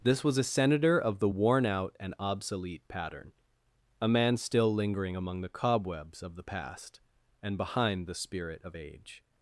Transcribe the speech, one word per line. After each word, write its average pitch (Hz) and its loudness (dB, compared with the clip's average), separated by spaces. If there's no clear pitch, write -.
This 131 4
was 135 4
a 131 2
Senator 151 4
of 104 0
the 107 4
worn 113 4
out 95 -2
and 95 -8
obsolete 98 -6
pattern; 80 -10
a 113 2
man 117 4
still 113 2
lingering 98 0
among 92 -4
the 90 -8
cobwebs 92 -2
of 87 -12
the 87 -14
past, 73 -12
and 101 -4
behind 95 0
the 90 -8
spirit 82 -8
of 85 -12
age. 73 -16